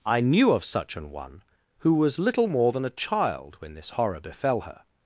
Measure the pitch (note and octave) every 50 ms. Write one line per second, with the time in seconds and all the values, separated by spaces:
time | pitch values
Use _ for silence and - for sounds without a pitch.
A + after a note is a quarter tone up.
0 | _ G#2+ A#2 A#2+ B2 B2 D3+ F#3 C4+ A#3+ C#3 G2 - - - F#2+ D#2 - - D#2+
1 | D2+ D2 D2 C#2+ C2+ C2+ C2+ - _ _ _ _ _ _ _ _ - D#3+ D#3+ D#3
2 | D#3 D3 C3+ - F3+ B3 - A#3+ A#3 G#3 D#3+ B2 A#2 A#2+ A#2+ C3 C3 B2+ _ -
3 | - - G#3+ G#3+ F3+ A#2 D#2+ C2 C2+ D2 D2+ - - D#2 D#2 D2+ - - - -
4 | A#2 G#2 F2+ D#2+ D#2 D#2 D2+ - - C3+ B2+ G#2+ - D#2+ C#2+ - _ _ _ _
5 | _